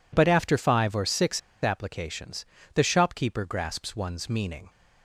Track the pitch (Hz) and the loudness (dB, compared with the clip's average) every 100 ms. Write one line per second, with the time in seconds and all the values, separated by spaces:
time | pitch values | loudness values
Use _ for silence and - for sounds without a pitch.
0 | _ - 160 170 - 143 - 117 110 104 | _ 4 6 4 2 0 4 4 2 0
1 | 95 - 175 - _ _ 113 95 98 - | -2 0 0 -2 _ _ -2 -2 -6 -8
2 | 80 - - - - _ - - 139 180 | -8 -10 -12 -14 -16 _ -4 0 2 4
3 | 175 - 123 113 92 98 82 - - 110 | 2 0 -4 -2 -4 -4 -4 -6 -10 -6
4 | 92 85 - 113 98 76 90 _ _ _ | -6 -6 -4 -4 -4 -8 -16 _ _ _